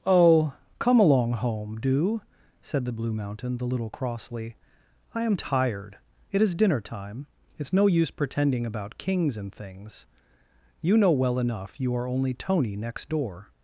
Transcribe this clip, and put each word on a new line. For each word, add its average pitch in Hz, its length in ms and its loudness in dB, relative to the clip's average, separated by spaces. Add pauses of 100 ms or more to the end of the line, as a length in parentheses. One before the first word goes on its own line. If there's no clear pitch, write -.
"Oh, 170 480 6 (260)
come 247 200 4
along 131 340 6
home, 110 460 -4
do," 147 420 0 (400)
said 135 240 -2
the 123 60 -2
Blue 113 220 -4
Mountain, 107 440 -6
the 123 80 -4
little 120 240 -2
crossly. 117 640 -8 (580)
"I 226 100 -4
am 220 140 0
tired. 107 640 -2 (340)
It 196 100 2
is 185 140 2
dinner 175 240 2
time, 104 480 -10 (300)
it's - 160 -4
no 202 140 4
use 165 220 2
pretending 135 560 -2
about 107 320 -8
Kings 175 380 -2
and 101 180 -8
things. 98 520 -14 (760)
You 185 160 2
know 202 160 4
well 127 260 2
enough 120 420 -4
you 123 160 -2
are 123 120 -4
only 131 260 -2
Tony 123 440 -2
next 113 320 -8
door." 107 400 -6 (140)